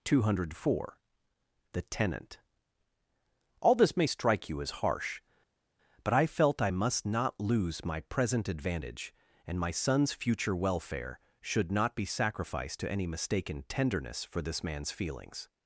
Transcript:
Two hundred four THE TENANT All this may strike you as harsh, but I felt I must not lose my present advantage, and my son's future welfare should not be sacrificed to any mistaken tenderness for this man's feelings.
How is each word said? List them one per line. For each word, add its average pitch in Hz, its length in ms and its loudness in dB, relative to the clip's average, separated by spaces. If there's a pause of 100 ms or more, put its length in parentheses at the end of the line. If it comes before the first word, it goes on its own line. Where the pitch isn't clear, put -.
Two 135 200 4
hundred 92 320 0
four - 440 -2 (720)
THE 92 100 -2
TENANT - 560 -4 (1200)
All 117 140 8
this - 200 6
may 170 120 4
strike - 440 0
you 71 140 -2
as - 160 -6
harsh, - 420 -2 (840)
but 104 100 2
I 143 120 6
felt 147 360 2
I 101 100 2
must 95 360 0
not 117 340 -2
lose 101 460 0
my 80 160 -2
present 120 460 0
advantage, 76 640 -4 (320)
and 90 140 -4
my 85 120 0
son's 135 420 2
future 110 420 0
welfare 82 640 -2 (220)
should 95 280 0
not 104 260 0
be 104 100 -2
sacrificed - 720 -4
to - 120 -4
any 98 140 -2
mistaken 80 600 -4
tenderness 90 560 -2
for - 180 -6
this 78 220 -4
man's 73 260 -6
feelings. 62 600 -8 (160)